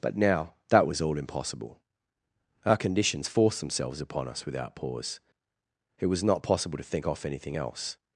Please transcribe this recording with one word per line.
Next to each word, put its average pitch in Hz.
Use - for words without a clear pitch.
But -
now 92
that 98
was 76
all 78
impossible. 67
Our 107
conditions 95
forced 110
themselves 71
upon 69
us 60
without 65
pause: 62
it 92
was 90
not 104
possible 87
to -
think 82
off 76
anything 71
else. -